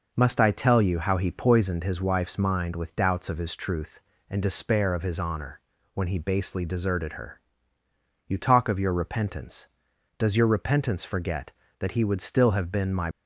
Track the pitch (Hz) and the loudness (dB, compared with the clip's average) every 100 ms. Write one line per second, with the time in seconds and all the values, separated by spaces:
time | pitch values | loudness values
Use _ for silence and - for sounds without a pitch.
0 | _ - 123 - 110 98 131 120 101 85 | _ 0 2 4 2 4 4 4 4 0
1 | 87 95 90 - 127 117 95 85 90 90 | 0 0 0 0 4 4 4 -2 -4 -2
2 | 95 92 87 - 98 92 85 85 80 - | -2 -2 -2 -2 0 0 -2 -6 -6 0
3 | 95 90 - 80 82 - - 82 76 - | 0 0 -4 -4 -6 -6 -4 -4 -6 -14
4 | _ _ _ 98 95 - - 107 98 87 | _ _ _ -2 0 -2 0 0 2 0
5 | 90 87 85 80 69 73 _ _ _ - | -2 -4 -4 -6 -10 -16 _ _ _ -6
6 | 90 92 87 98 - 95 85 92 92 90 | -2 -2 -2 -2 -2 -4 -4 -4 -2 -2
7 | 78 - 57 - _ _ _ _ _ _ | -4 -8 -14 -16 _ _ _ _ _ _
8 | _ _ _ 95 - 123 117 98 95 87 | _ _ _ -4 4 4 4 0 0 0
9 | 87 117 104 76 - - - _ _ _ | -2 -2 -2 -4 -10 -14 -16 _ _ _
10 | _ _ 110 104 117 107 - 143 135 90 | _ _ 2 4 4 2 2 0 0 -4
11 | - 95 87 76 - _ _ _ 95 117 | -4 -4 -4 -6 -8 _ _ _ -4 0
12 | 107 98 - 131 123 98 87 101 95 95 | 0 0 0 4 4 2 -2 -2 -2 -2
13 | 82 - | -4 -8